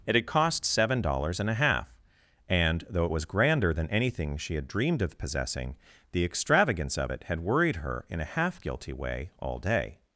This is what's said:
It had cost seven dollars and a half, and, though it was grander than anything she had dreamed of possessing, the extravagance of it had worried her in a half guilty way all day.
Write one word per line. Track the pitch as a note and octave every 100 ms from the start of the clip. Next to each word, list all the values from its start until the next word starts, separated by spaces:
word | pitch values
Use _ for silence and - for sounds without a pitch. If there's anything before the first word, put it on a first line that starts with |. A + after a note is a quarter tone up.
It | -
had | A#2
cost | A#2 D#3 E3 -
seven | - - A2+ C3
dollars | E2+ C2+ D2+ F2+
and | G#2
a |
half, | A2 C#3+ C#2+ - - _ _ _ _ -
and, | F2+ E2 E2+ -
though | F2+
it | E2+
was | E2 D#2+
grander | F#2+ C3+ D#3 F#2
than | D#2+ D#2+
anything | G#2 B2+ A#2 D2 D2+
she | - D#2+
had | C#2
dreamed | G2+ D3 D#3
of | F#2 -
possessing, | D2+ D#2+ B1+ C2+ B1+ - - - _
the | F2+
extravagance | F2 - - D#3+ F#3+ E2+ C#2 -
of | B1+
it | C2
had | - E2
worried | E2+ C#3 E3+ F2+
her | C#2 B1 -
in | F2+
a |
half | D#2 - F3 -
guilty | - B1 -
way | C2 B1+ B1 E2 -
all | C2 A#1+
day. | F2+ A2+ A1 - _